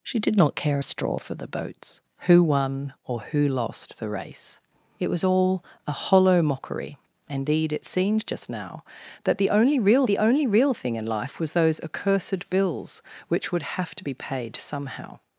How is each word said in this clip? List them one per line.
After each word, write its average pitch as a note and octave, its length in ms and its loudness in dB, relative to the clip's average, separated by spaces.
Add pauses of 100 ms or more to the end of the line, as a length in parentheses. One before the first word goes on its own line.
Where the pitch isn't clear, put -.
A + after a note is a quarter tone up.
She - 160 -2
did G#3+ 160 0
not F3+ 200 6
care C#3+ 240 0
a C#3 40 0
straw - 360 -4
for - 180 -8
the C#3+ 120 -10
boats, - 540 -8 (180)
who F3 240 6
won, C#3 500 0 (120)
or A#2+ 140 -4
who D3 280 0
lost - 520 -4
the G#2+ 100 -4
race. - 500 -8 (400)
It F3 100 -2
was F3 140 0
all F#3 400 2 (240)
a D3+ 40 -4
hollow F#3 500 4
mockery. D3 560 -4 (300)
Indeed D3 440 0
it - 140 -6
seemed G#3 400 0
just - 240 -6
now G#2 340 -8 (400)
that - 140 2
the G3 140 2
only B3 260 4
real A#3 300 4
the G#3 140 2
only C4 260 4
real A#3+ 300 4
thing A#2 240 -2
in A2 100 -4
life A2+ 320 -4
was D#3+ 140 -2
those D#3+ 280 2
accursed G3 680 -2
bills, F3+ 520 -2 (280)
which - 240 -2
would E3+ 100 -2
have - 320 -6
to - 80 -12
be C#3+ 100 -4
paid B2 440 -6
somehow. C#3+ 600 -8 (200)